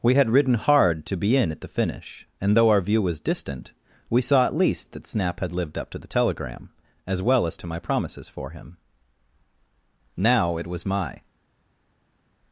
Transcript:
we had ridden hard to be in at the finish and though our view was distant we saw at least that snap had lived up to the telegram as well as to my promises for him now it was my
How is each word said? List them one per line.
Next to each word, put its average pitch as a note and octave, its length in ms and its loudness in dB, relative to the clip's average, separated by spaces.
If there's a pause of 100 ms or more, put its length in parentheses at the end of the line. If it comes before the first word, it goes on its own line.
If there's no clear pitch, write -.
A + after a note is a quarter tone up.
we B2 120 4
had B2+ 160 4
ridden B2+ 240 4
hard G#2+ 520 2
to F#2+ 120 -2
be G#2 180 2
in F#2+ 160 2
at D#2 100 -8
the F2 60 -8
finish - 580 -4 (140)
and G2+ 160 2
though A2+ 140 6
our G2+ 120 4
view G#2 200 2
was F2 180 -2
distant - 540 -6 (360)
we B2 120 2
saw B2+ 240 2
at - 100 -4
least D#3 380 0
that - 140 -10
snap F#2 340 -2
had F2+ 100 -4
lived E2+ 260 -4
up C#2+ 140 -6
to - 60 -8
the D#2+ 100 -10
telegram F#2 640 -2 (360)
as F#2 160 -2
well A2 240 2
as E2 120 -4
to F2 100 -10
my E2 120 -6
promises F2+ 500 -4
for C#2 220 -10
him E2 260 -14 (1400)
now F#2+ 420 2
it E2+ 100 -6
was F2 180 -6
my F#2+ 360 -2 (1300)